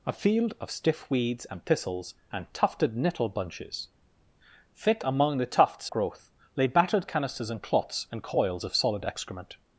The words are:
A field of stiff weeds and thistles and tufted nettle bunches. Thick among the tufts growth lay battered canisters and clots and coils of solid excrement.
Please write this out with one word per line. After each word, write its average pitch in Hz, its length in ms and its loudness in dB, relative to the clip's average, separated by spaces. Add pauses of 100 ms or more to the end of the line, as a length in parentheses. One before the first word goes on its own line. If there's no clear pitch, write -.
A - 80 -2
field 220 460 2
of - 120 -8
stiff - 400 -2
weeds 123 360 0
and 90 200 -12
thistles 92 480 -2 (180)
and 95 220 -8
tufted 135 420 0
nettle 127 340 0
bunches. - 600 -8 (840)
Thick 220 280 2
among 139 340 2
the 127 80 2
tufts - 440 2
growth - 420 -2 (260)
lay 131 100 4
battered 175 400 4
canisters 131 440 -4
and 113 120 -6
clots - 480 -2
and 113 120 -8
coils 95 420 0
of - 100 -6
solid 107 300 0
excrement. - 520 -8 (220)